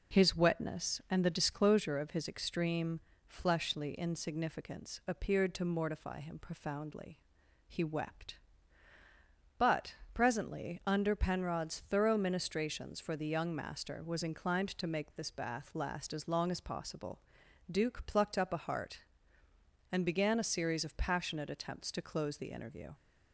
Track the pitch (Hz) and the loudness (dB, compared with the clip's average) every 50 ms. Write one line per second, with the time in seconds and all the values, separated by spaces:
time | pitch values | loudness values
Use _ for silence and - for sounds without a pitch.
0 | _ _ - 196 190 180 - 165 170 170 - - - - - 170 - - - - | _ _ 6 8 8 8 6 6 6 6 6 4 -2 -6 -4 -4 -4 -4 -4 -6
1 | - _ 185 185 175 180 165 180 - - - - 208 202 214 208 - 165 147 143 | -2 _ 2 4 4 4 2 2 0 0 2 4 6 6 6 6 4 0 -2 -2
2 | 151 147 - 165 - - - - - - - 170 170 170 170 170 165 165 165 160 | -2 -2 -2 -4 -4 -4 -8 -6 -8 -4 -2 0 0 0 0 0 0 -2 -4 -6
3 | - - - _ _ - - - - 185 170 165 - - - 156 147 143 - - | -8 -16 -20 _ _ -20 -16 -2 2 2 2 2 0 -4 -4 -4 -4 -4 -4 -2
4 | 170 170 170 - - 170 151 160 160 160 - - - - - - - - - - | -2 -2 -2 -2 -4 -4 -2 -2 -2 -2 -4 -8 -10 -10 -10 -10 -10 -12 -14 -10
5 | _ - - - - - 196 196 190 185 180 - 180 175 170 165 160 156 156 - | _ -6 -4 -4 0 2 4 4 4 2 0 -2 -2 0 0 0 0 -2 -4 -6
6 | - - - - 139 160 160 156 - - 170 - - 156 143 147 156 151 - - | -8 -10 -8 -8 -8 -10 -10 -12 -10 -10 -10 -6 -6 -6 -4 -4 -6 -8 -10 -10
7 | 50 - 160 _ _ _ _ _ _ _ _ _ _ _ - - 170 151 156 151 | -12 -12 -16 _ _ _ _ _ _ _ _ _ _ _ -2 -2 -2 0 0 -4
8 | - - - - - - - - - _ - _ _ _ _ - - - - - | -4 -4 -8 -16 -16 -16 -18 -18 -20 _ -20 _ _ _ _ -20 -20 -20 -20 -20
9 | - - - - - _ - _ _ - _ _ 240 247 175 - - - - - | -20 -20 -20 -20 -20 _ -20 _ _ -20 _ _ 4 6 6 4 0 -8 -16 -16
10 | - - - - 233 254 226 220 - - 151 147 - - 175 - - 196 196 202 | -18 -10 2 4 4 4 4 2 -2 -4 -6 -6 -6 -6 -8 -4 0 2 2 4
11 | 202 202 208 - - 190 185 185 185 175 170 170 160 160 - - - - 196 202 | 4 2 2 4 2 2 2 2 0 0 0 -2 -2 -4 -6 -12 -4 0 4 4
12 | 214 220 220 214 190 185 185 180 - - - 160 156 151 - - 131 143 147 - | 6 6 6 4 4 2 2 0 -2 -2 -2 -2 -2 -2 -4 -6 -8 -10 -10 -10
13 | - - 160 147 156 151 156 160 165 170 165 143 - - 147 - - - - - | -6 -6 -4 -2 -2 0 0 0 0 0 -2 -4 -4 -6 -8 -8 -8 -8 -8 -8
14 | 151 165 170 165 175 160 160 - - 180 175 180 196 196 - - - 165 160 156 | -6 -4 -4 -2 -2 -4 -4 -2 -2 0 2 2 0 -2 -4 -6 -4 -2 -2 -4
15 | 151 - _ - 160 - - - 135 120 117 127 - - - 160 143 139 - 143 | -4 -6 _ -8 -8 -8 -6 -6 -6 -4 -4 -6 -8 -8 -4 -4 -4 -2 -4 -8
16 | - - - 156 - - 165 170 170 175 175 - _ - 139 - - - - - | -8 -8 -8 -6 -2 0 2 2 2 2 -2 -4 _ -6 -6 -6 -6 -8 -10 -8
17 | - 90 - - _ _ - - - - - - - - 165 190 220 247 - - | -10 -10 -10 -12 _ _ -20 -20 -20 -20 -20 -20 -14 -2 2 2 2 2 0 -6
18 | - - - 208 208 - - 202 185 - 175 156 - - 135 120 92 - - - | -10 2 4 4 4 4 2 0 0 0 -2 -4 -2 -4 -4 -4 -4 -6 -12 -18
19 | - _ _ _ _ _ _ _ - _ _ _ _ _ _ _ _ _ - 185 | -20 _ _ _ _ _ _ _ -20 _ _ _ _ _ _ _ _ _ -2 0
20 | 180 170 160 185 202 208 226 233 214 - - 180 165 165 165 156 156 156 - - | 0 2 2 2 4 4 4 2 0 0 0 0 0 0 0 0 -2 -4 -2 -2
21 | - - 180 180 - - - 156 147 143 147 - - - - - - - - 180 | 0 2 2 0 0 -2 -4 -4 -4 -6 -6 -8 -6 -8 -8 -8 -8 -6 -8 -8
22 | - - - 165 151 147 147 - 143 - - 120 117 113 - 85 - - 156 - | -8 -4 -2 -2 -2 -2 -4 -6 -8 -8 -8 -8 -10 -10 -10 -12 -12 -12 -14 -18
23 | _ _ _ _ _ _ | _ _ _ _ _ _